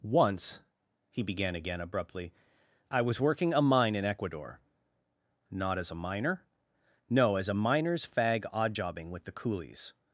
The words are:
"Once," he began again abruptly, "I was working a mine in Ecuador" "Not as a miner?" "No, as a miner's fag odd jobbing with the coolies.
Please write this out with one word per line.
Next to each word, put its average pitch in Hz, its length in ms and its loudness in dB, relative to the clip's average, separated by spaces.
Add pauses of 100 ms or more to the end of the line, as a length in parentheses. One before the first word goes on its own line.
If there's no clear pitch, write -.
"Once," 107 600 2 (500)
he 131 100 -4
began 95 340 -2
again 87 240 -6
abruptly, 87 540 -8 (560)
"I 123 140 2
was 120 180 0
working 160 320 2
a 147 80 4
mine 131 320 6
in 101 100 0
Ecuador" 80 560 -4 (920)
"Not 92 260 -2
as 90 140 -6
a 82 100 -6
miner?" 104 460 -4 (600)
"No, 117 280 4
as 95 120 0
a 104 60 0
miner's 151 500 0
fag 113 480 0
odd 110 220 0
jobbing 85 380 -6
with 87 160 -10
the 95 60 -10
coolies. 85 600 -6 (220)